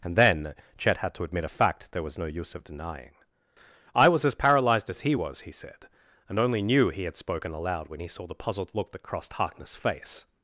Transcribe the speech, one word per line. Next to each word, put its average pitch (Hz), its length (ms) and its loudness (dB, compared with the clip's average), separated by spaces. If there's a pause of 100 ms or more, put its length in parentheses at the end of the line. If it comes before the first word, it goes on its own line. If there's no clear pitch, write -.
And 87 120 -4
then 82 400 4 (220)
Chet - 200 2
had 92 180 -4
to - 80 -6
admit 85 200 -2
a 76 60 -6
fact - 420 0
there 87 120 -4
was 73 140 -8
no 87 80 -4
use 80 300 -6
of 76 80 -12
denying: 76 480 -10 (840)
"I 160 160 8
was 151 160 4
as 143 100 4
paralyzed 127 540 4
as - 120 -4
he 147 140 2
was," 78 280 -4
he 82 100 -14
said, - 360 -14 (400)
and 98 120 -2
only 120 220 2
knew 113 280 4
he 90 140 -6
had 82 120 -6
spoken 85 360 -6
aloud 80 360 -4
when 78 120 -12
he 85 80 -8
saw - 180 -12
the 85 80 -12
puzzled 98 400 -4
look 104 180 -4
that - 100 -14
crossed - 320 -8
Harkness' - 420 -4
face. - 500 -4 (180)